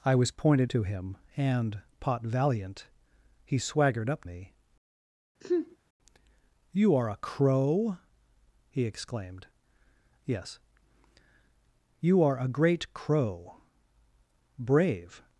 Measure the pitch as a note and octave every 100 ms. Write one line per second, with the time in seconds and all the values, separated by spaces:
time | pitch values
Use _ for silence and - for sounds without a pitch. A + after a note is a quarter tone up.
0 | C3+ C3 B2 - D#3 C#3 B2+ B2 G2 G2
1 | F#2 F#2+ _ - C#3 B2 A2+ G#2 _ _
2 | - A#2 A2+ B2 C#3+ A2+ F#2+ G2 - _
3 | _ _ _ _ _ C3 - D3+ C#3+ A#2
4 | A2 D#3 F2+ F2 F#2+ _ _ _ _ _
5 | _ _ _ _ - F4 - _ _ _
6 | _ _ _ _ _ _ _ F#3 G#3+ C3+
7 | A#2 G2+ - - C3+ C3+ C#3 F3 A3+ F3+
8 | _ _ _ _ _ _ _ C3+ A#2 -
9 | - A#2 F#2 F#2 - _ _ _ _ _
10 | _ _ - A2 - - _ _ _ _
11 | _ _ _ _ _ _ _ _ _ _
12 | E3 F#3 D3 B2+ C3 B2+ E3 F3 - -
13 | - D3+ A2+ F2 F2 - _ _ _ _
14 | _ _ _ _ _ - A#2+ C#3+ F3+ F#2+
15 | E2+ - _